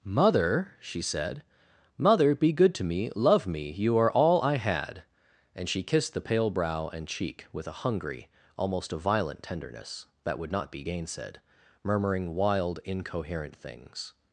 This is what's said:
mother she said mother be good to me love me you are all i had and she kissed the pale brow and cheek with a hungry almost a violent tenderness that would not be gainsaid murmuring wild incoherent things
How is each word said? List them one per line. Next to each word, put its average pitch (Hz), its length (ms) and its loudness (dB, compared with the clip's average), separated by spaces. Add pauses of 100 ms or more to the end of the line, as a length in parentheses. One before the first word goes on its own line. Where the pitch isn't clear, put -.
mother 123 760 4
she - 220 -8
said 82 420 -4 (540)
mother 160 360 6
be 156 180 4
good 175 240 6
to - 80 -4
me 90 320 -2
love 131 300 4
me 76 260 -4
you 107 260 2
are 113 140 6
all 165 300 6
i 143 160 2
had 98 460 -2 (520)
and 82 140 -6
she 95 140 -4
kissed - 300 0
the 87 80 -4
pale 113 280 0
brow 82 380 -2
and 80 200 -8
cheek - 460 -6
with 80 140 -8
a 78 160 -12
hungry 80 460 -4 (280)
almost 95 340 -2
a 85 60 -4
violent 90 460 -2
tenderness 62 640 -10 (160)
that 76 160 -4
would 80 120 -6
not 92 200 -4
be 71 120 -12
gainsaid 80 580 -8 (440)
murmuring 98 520 0
wild 92 500 0
incoherent 82 720 -6
things - 560 -14 (200)